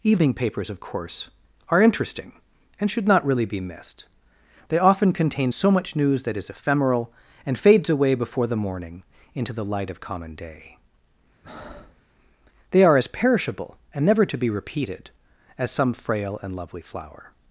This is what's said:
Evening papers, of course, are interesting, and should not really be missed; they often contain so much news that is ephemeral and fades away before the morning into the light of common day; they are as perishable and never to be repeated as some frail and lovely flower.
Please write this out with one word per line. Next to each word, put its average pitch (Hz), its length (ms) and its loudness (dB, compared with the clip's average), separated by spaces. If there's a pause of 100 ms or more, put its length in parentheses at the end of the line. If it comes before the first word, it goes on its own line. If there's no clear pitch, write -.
Evening 175 300 4
papers, 107 380 -4
of 95 80 -10
course, - 500 -10 (400)
are 175 100 4
interesting, - 520 2 (480)
and 202 100 -2
should 196 180 -2
not 190 180 4
really 127 200 0
be 98 140 -6
missed; - 460 -12 (640)
they 160 100 0
often 190 340 4
contain 139 380 0
so 196 240 2
much 185 240 0
news 139 260 2
that 104 140 -4
is 92 120 -8
ephemeral 131 640 0 (320)
and 127 140 -4
fades 202 320 6
away 135 240 2
before 120 320 -2
the 117 80 -2
morning 92 480 -6 (320)
into 123 180 -4
the 110 120 -6
light 101 260 -4
of 87 80 -12
common 82 380 -12
day; 80 420 -16 (1900)
they 185 100 6
are 156 160 8
as 123 80 2
perishable - 720 -2 (160)
and 143 100 -2
never 208 220 4
to - 100 -6
be 120 140 0
repeated 104 640 -8 (440)
as 127 140 -4
some 127 240 0
frail 104 480 -4
and 95 140 -8
lovely 87 260 -10
flower. - 500 -16 (180)